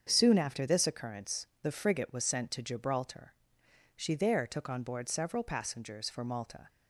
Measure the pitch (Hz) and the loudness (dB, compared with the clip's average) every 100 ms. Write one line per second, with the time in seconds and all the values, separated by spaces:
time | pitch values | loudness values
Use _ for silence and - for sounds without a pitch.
0 | - - 240 202 143 - 135 180 160 - | 2 6 8 8 4 -2 2 4 4 0
1 | 117 101 101 - - _ 156 - 208 165 | -10 -8 -8 -8 -8 _ -6 0 0 2
2 | 110 123 - 127 117 - 117 117 131 131 | -2 -2 -2 -2 -4 -6 -6 -4 0 -2
3 | 127 - - _ _ _ _ _ _ - | -2 -12 -18 _ _ _ _ _ _ -8
4 | - 151 208 208 120 151 - 127 123 123 | -2 2 4 2 0 -6 -4 -6 -4 -6
5 | 123 - 165 240 233 131 - 117 113 107 | -4 -2 -2 -2 -2 -4 -4 -8 -10 -8
6 | - - 120 120 117 - - _ | -8 -6 -4 -4 -6 -12 -20 _